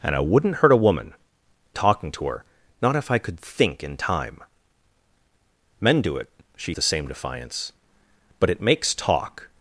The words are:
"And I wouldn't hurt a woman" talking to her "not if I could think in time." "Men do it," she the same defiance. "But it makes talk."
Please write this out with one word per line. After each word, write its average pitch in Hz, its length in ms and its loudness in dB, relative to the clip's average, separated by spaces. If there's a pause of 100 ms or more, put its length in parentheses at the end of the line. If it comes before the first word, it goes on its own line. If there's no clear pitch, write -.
"And 71 120 0
I 69 40 0
wouldn't 123 380 2
hurt 147 140 6
a 127 60 8
woman" 92 360 2 (580)
talking 101 400 0
to - 160 -8
her - 180 -8 (360)
"not 127 140 2
if 143 160 -6
I 120 60 2
could 90 220 -8
think - 440 -2
in 71 140 -10
time." 69 420 -4 (1400)
"Men 123 220 4
do 80 140 -2
it," 62 140 -8 (260)
she - 180 -8
the - 80 -6
same 76 260 -2
defiance. 64 640 -10 (680)
"But - 120 2
it 92 120 -2
makes 127 320 0
talk." - 560 -2 (120)